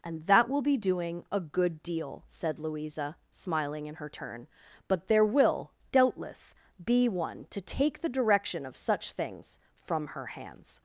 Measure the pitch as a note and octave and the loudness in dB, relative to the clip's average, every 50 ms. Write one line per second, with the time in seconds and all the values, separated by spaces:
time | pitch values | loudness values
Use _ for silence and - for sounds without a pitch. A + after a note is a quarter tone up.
0 | - E3+ E3 D#3+ D#3+ F3 - A3 A#3 - C4+ C#4+ A#3+ C#4+ C#4+ A#3 G3 F#3+ F3+ F3+ | -8 -8 -8 -6 4 6 6 6 6 4 0 0 2 2 0 2 2 2 2 2
1 | E3+ E3+ E3+ F3 - _ - G3 F3 D3+ - F#3 F3+ F3 E3 D#3 - - E3+ D#3+ | 0 -4 -4 -6 -6 _ -4 -4 -4 0 2 2 2 2 0 -4 -6 -4 -4 -4
2 | D3+ C#3 F#2 C#2+ - _ - - - D#3+ D#3 D3+ D3+ D#3+ D#3 D3+ D3+ D#3 - D#3 | -4 -6 -8 -12 -14 _ -10 -4 -2 -2 -2 -2 -4 -4 -4 -4 -6 -4 -4 -4
3 | C#3+ D3 E3 _ _ _ - - - F#3 E3 D#3 D3+ C#3+ D3+ D3+ D3+ D3+ D#3 - | -4 -6 -8 _ _ _ -8 -8 -4 -2 0 0 0 -2 -4 -6 -8 -8 -8 -8
4 | D3+ D3 - - D3+ A#2+ G#2 A#2+ A#2+ _ _ _ - - - - _ _ F#3+ E3+ | -10 -10 -8 -10 -10 -10 -10 -12 -14 _ _ _ -20 -20 -20 -20 _ _ 0 0
5 | _ - A3 G#3+ G#3+ G#3 A3 C#4+ B3+ F#3 - - C#3 - _ _ _ _ - C4+ | _ 2 4 6 6 6 6 4 4 4 4 0 -8 -10 _ _ _ _ 4 6
6 | B3+ B3+ - - D#3+ D3+ - - - - - _ _ _ _ - E3+ - A#3+ B3 | 6 6 2 -4 -10 -10 -6 -6 -6 -6 -6 _ _ _ _ -8 -2 2 4 4
7 | B3 A#3+ F#3+ F3+ D#3+ A#2+ G#2 A2+ C#3 _ - G3+ - - - - C#4+ D4+ - - | 4 2 2 0 -2 -4 -6 -10 -12 _ -10 -8 -6 -6 -2 0 0 0 0 -2
8 | - D#4 A#3+ C4 A#3+ A3 G3+ G3+ - - - D#3 C#3 C3 - - - - G#3 - | -6 -4 -2 0 4 4 4 4 4 -2 -4 -4 -6 -6 -8 -4 0 0 0 0
9 | - - - - D#3+ A#2+ G2 E2 - - - - _ _ _ _ _ - E3+ D#3 | -2 -8 -4 -4 -6 -4 -6 -10 -8 -10 -10 -10 _ _ _ _ _ -4 -2 -2
10 | D3+ C#3+ - D3 B2+ A2 - C#3+ A#2+ F2+ B1+ - - - - - | -2 -4 -8 -10 -10 -10 -10 -12 -12 -12 -14 -14 -12 -12 -10 -10